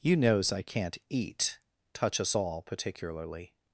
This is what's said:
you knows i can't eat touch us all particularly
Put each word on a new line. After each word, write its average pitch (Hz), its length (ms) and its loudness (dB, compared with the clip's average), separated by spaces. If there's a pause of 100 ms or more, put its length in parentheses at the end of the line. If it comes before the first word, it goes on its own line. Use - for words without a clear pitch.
you 170 120 6
knows 113 360 6
i 95 120 -2
can't 92 340 -4 (120)
eat - 500 -2 (340)
touch - 260 -2
us - 160 -2
all 85 280 -2
particularly 82 920 -8 (200)